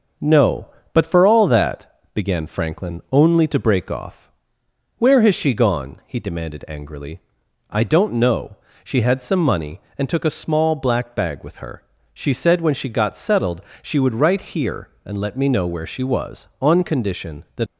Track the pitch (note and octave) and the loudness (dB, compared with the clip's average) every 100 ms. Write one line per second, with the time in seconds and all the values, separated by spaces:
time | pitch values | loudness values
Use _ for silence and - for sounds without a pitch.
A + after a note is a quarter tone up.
0 | _ _ D3 D#3 G#2+ B1 - _ _ E3 | _ _ 2 4 4 0 -8 _ _ -2
1 | - F3 F#3+ A3+ F#3+ A2+ D2+ - - _ | 2 4 6 4 4 4 2 -4 -16 _
2 | _ - F#2+ F2 D2+ - E2 D#2+ F2+ E2+ | _ -4 -2 -2 -2 -4 -4 -4 -8 -8
3 | _ C#3 D#3+ E3+ D#3+ C3 A2 F#2+ - B1 | _ 4 4 4 2 0 2 0 -2 -8
4 | G1+ - _ _ _ _ _ _ _ _ | -8 -16 _ _ _ _ _ _ _ _
5 | B3 C4+ G#3+ - D3 A2+ A2 D#2+ C2+ - | 4 6 6 4 -2 2 2 2 -6 -14
6 | _ A#2+ G2+ E2+ E2 D2 - D2+ D2 D2 | _ -6 -4 -4 -6 -8 -10 -10 -10 -10
7 | C#2+ E2 _ _ _ _ _ G#2+ A2 D#3+ | -10 -12 _ _ _ _ _ -2 2 2
8 | G#3 A#2 B2 F2+ - - _ _ - C3 | 2 2 0 0 -4 -16 _ _ -4 0
9 | A#2 C3 - F#3 D#3 F2+ D2+ D#2+ _ - | 0 0 0 0 2 0 -4 -10 _ -6
10 | C#3 D#3+ D#3+ - - D#3 D#3+ D#3 C3 A#2+ | -2 -2 -2 -4 -2 0 0 0 0 -2
11 | B2 - F2 D2 D2 - A#1+ - _ _ | -2 -4 -4 -4 -12 -14 -14 -14 _ _
12 | _ - D3 B2+ E3+ F3 E3 C#3 B2+ A2+ | _ -6 -4 0 2 2 0 -2 -4 -2
13 | G#2 - - G#3 F#2+ E2+ - - - D3 | -2 -4 -2 0 0 -4 -12 -18 -4 0
14 | C3 A2+ D#3 F#3+ - E3+ A2+ A1 - _ | 0 2 0 0 -6 -6 -4 -6 -14 _
15 | - G2+ G#2 A#2+ C#3 A#2+ F2 E2+ D#2+ - | -10 -6 -4 -2 0 0 0 -4 -6 -6
16 | C3 G#2+ A1+ A#1 - _ C#3+ F3 F3 C#3+ | -2 -2 -4 -12 -18 _ 2 2 2 -2
17 | G2+ F2+ E2+ D2 - - A2+ | -2 -6 -8 -12 -16 -8 -6